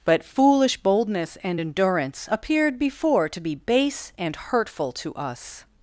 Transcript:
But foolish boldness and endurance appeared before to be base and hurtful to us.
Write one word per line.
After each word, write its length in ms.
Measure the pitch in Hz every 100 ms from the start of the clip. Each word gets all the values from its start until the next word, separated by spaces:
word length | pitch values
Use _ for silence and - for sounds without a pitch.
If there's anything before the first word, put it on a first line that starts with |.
But 200 | - 165
foolish 540 | - - 277 277 262 -
boldness 600 | 196 202 220 196 165 -
and 180 | 190 170
endurance 720 | 165 151 190 180 135 - -
appeared 500 | 220 - 311 302 247
before 500 | 285 - 320 254 156
to 100 | -
be 140 | 160
base 580 | 147 - 247 277 277 - -
and 160 | 170
hurtful 580 | 151 - 240 214 - 139
to 220 | - -
us. 500 | - 139 123 - - - _